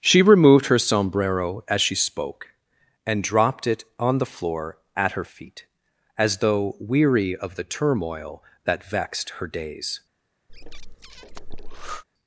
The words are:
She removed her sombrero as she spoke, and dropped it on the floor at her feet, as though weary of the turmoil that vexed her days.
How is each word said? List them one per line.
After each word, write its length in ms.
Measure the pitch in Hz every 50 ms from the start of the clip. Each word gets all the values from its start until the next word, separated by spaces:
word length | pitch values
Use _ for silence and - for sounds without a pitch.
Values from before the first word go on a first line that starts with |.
| -
She 200 | - - 185 180
removed 420 | 202 214 185 160 139 139 139 135
her 140 | - 127 117
sombrero 840 | - - 113 104 98 95 90 101 98 95 95 92 90 87 92 110 -
as 120 | - 104 101
she 140 | - - 95
spoke, 600 | - - - _ - 73 71 - _ - - _ _ _ _ _ _ _ _ _ _ _
and 160 | 110 107 104
dropped 460 | 92 95 104 110 110 123 127 - -
it 160 | 120 113 - - _ _ -
on 180 | 120 123 131
the 140 | 131 127 -
floor 460 | - - 87 85 82 80 78 80 - _ _ _ _
at 160 | 98 98 92
her 140 | - 98 87
feet, 400 | - - - - - _ - - _ _ _ _ _ _ _ _ _ _
as 200 | - 107 107 98
though 400 | - 117 107 107 101 101 98 - -
weary 560 | - 104 127 143 156 143 127 110 98 92 90
of 200 | - 98 92 -
the 100 | - -
turmoil 760 | _ - - 147 151 135 107 85 82 82 78 76 76 73 - _ _ _ _ _
that 200 | - 87 82 -
vexed 440 | - 107 98 85 - - - - - - -
her 80 | 92
days. 520 | 80 - 85 78 76 73 69 - - - - _ _ _ _ _ _ _ _ _ _ - - - 1077 1077 1077 - 1077 - _ - 1047 - - - - - - 1077 - - - 1077 - - - - - - - - _ _ _ _